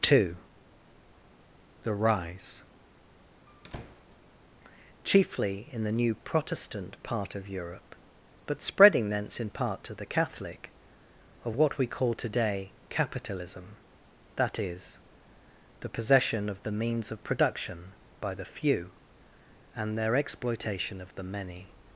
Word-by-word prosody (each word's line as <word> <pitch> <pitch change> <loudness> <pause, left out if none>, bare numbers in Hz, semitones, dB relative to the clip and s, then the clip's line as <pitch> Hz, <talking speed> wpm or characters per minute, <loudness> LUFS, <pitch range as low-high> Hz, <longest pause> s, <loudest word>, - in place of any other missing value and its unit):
Two, 100 - +7 1.5
The 110 - -1
rise, 100 -4 0 2.4
chiefly 105 - +3
in 115 -5 -4
the 105 - 0
new 115 -1 +2
Protestant - - -3
part 100 - -4
of 100 0 -8
Europe 90 -2 -9 0.5
(but 145 -1 -3
spreading 195 - +8
thence 105 +3 -3
in 110 -3 -3
part - - -3
to - - -6
the - - -8
Catholic) - - -3 0.7
of 115 -2 -4
what 150 +3 +3
we 130 - +3
call 120 0 0
today 110 -4 -1 0.2
"Capitalism," 90 -1 -4 0.6
that - - +1
is, 90 0 -6 0.8
the - - -7
possession 115 -3 +4
of 100 0 -8
the 110 - -4
means 115 +1 -1
of 110 - -8
production 90 +3 -1 0.3
by - - -3
the - - -8
few, 90 +2 -1 0.8
and 110 0 -3
their 110 +1 +2
exploitation 115 - -1
of 90 0 -14
the 95 - -8
many. 95 -1 -9
105 Hz, 115 wpm, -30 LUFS, 95-115 Hz, 2.4 s, spreading